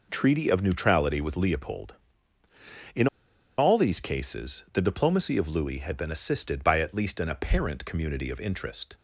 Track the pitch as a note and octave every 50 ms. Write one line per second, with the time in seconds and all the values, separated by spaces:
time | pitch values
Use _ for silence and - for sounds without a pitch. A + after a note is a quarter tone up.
0 | _ _ - - - C3+ D3 D#3 D#3 - - F#2 G2 F#2+ F2+ - - G#2+ F#2 D#2+
1 | D2 C#2+ D2+ D2 D2 D2+ D2 F2 F#2 F#2+ E2 C#2+ - - G1+ G1+ G#1 - - _
2 | _ _ _ _ _ _ _ _ _ _ _ - - - - - - - - -
3 | A#2 C3+ _ _ _ _ _ _ _ _ _ - C#3 F3 A3 A#3 F#3 G#2 E2 -
4 | - - C#2+ C2+ C2 - - A1 A#1+ C2 - - - _ - G2 F#2 G2+ - -
5 | C#3 D#3+ F3+ F#3+ F3+ - C#3 G#2+ E2+ D2+ D#2 E2 D2+ C2+ C2+ C#2 C#2+ F2 D2+ -
6 | D#2+ D#2 D#2+ - - - D3 C#3 - - D2 C#2 - E2 D#2+ D#2+ D#2+ - - G#2
7 | G#2+ F#2+ - - F2 D#2+ D2+ - - - - F3+ D3+ F#2 C#2+ C2 - - - E2
8 | D#2+ D#2 C#2+ C2 C2+ B1+ C2 - - G2+ F#2 - - - - - - _ - _